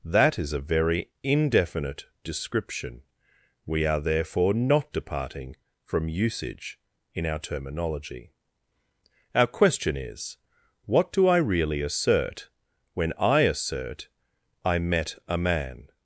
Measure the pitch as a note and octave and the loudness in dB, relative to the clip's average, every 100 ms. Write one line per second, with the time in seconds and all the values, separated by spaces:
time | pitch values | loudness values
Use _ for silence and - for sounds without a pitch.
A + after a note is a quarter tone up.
0 | E2+ G2 C#3+ - D2+ D2 C#2+ D#2+ E2 E2+ | 2 2 2 0 -4 -4 0 2 2 0
1 | - _ C3+ D3 D3+ A2 F2 D#2+ C#2+ C#2 | -4 _ 0 2 4 4 2 -4 -4 -8
2 | - _ - D#2+ - A2+ - - B1+ A#1+ | -18 _ -10 -8 -4 -4 -4 -10 -10 -12
3 | _ _ _ _ _ _ - D#2+ D#2 D2+ | _ _ _ _ _ _ -4 0 2 0
4 | D#2 D#2+ D#2+ - F2+ G#2+ B2+ D3 - - | 0 0 0 2 2 2 2 2 2 -6
5 | - C#2+ C2 C#2 C2 - _ _ _ E2+ | -4 -6 -6 -8 -12 -14 _ _ _ -2
6 | D#2+ E2 A2+ - A#1+ G1+ - - _ _ | -2 0 -2 -2 -10 -10 -14 -16 _ _
7 | _ - E2 D2+ - D2 C2+ D2+ E2 D2+ | _ -4 -4 -4 -4 -8 -6 -4 -4 -4
8 | D2 B1 A#1 _ _ _ _ _ _ _ | -8 -14 -16 _ _ _ _ _ _ _
9 | _ _ _ - E3+ - G3 - - C#2+ | _ _ _ 2 2 6 4 4 -2 -2
10 | B1 G#1+ - - _ _ _ _ - B2+ | -8 -10 -14 -16 _ _ _ _ 2 2
11 | F3+ - F#3 F3 C3+ F2 D#2 D2 C#2+ - | 2 2 4 4 4 2 2 0 -2 -2
12 | - F#2+ G#1+ - - _ _ _ _ - | 2 2 2 -8 -20 _ _ _ _ -4
13 | E2 - G2+ D3 A#2 D2 - C2+ B1+ - | -2 0 2 4 4 0 -4 -6 -6 -10
14 | - _ _ _ _ _ F#2 F2 E2+ E2+ | -18 _ _ _ _ _ -2 0 2 0
15 | D#2 - - E2+ F2 E2 C2 B1 D2 _ | -2 -10 -4 -2 0 0 -4 -12 -20 _